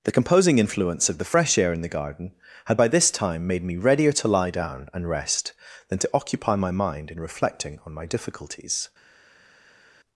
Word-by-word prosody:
The - - -1
composing 175 +4 +5
influence 95 - +2
of - - -6
the - - -7
fresh 170 -4 +4
air 85 -2 +3
in 85 - -6
the 85 - -7
garden 75 +5 -8 0.3
had - - 0
by 120 - +5
this 170 +5 +6
time 85 - -3
made 90 -1 -2
me 90 -1 -6
readier 140 +8 +4
to 115 - +1
lie 90 -3 +2
down 70 -6 -7
and 90 -2 -7
rest 80 - -1 0.4
than - - -4
to - - 0
occupy - - -1
my 95 -2 -2
mind 90 -6 -4
in 80 - -14
reflecting 75 -2 -5
on 80 -2 -16
my 80 +1 -11
difficulties. 85 - -6
90 Hz, 190 wpm, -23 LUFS, 85-115 Hz, 0.4 s, this